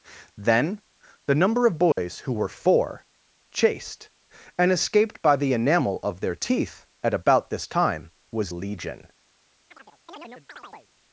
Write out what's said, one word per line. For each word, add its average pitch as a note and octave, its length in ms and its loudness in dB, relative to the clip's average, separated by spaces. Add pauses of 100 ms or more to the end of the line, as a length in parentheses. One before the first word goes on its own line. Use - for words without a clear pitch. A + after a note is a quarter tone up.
(340)
Then A#2+ 460 0 (460)
the C#3 80 2
number A3+ 320 2
of F3 100 0
boys C#3+ 440 0
who C3+ 120 -6
were G#2 160 -2
four - 560 0 (460)
chased,' - 580 -2 (480)
and F3+ 140 4
escaped G#3 500 0
by D3 140 4
the C3+ 180 0
enamel A#2+ 480 0
of F#2+ 200 -6
their F#2 140 -2
teeth, - 520 -4 (180)
at A2+ 100 0
about A#2+ 360 2
this - 180 -6
time, F2+ 440 -4 (200)
was G2 240 -4
legion." F2 560 -10 (2000)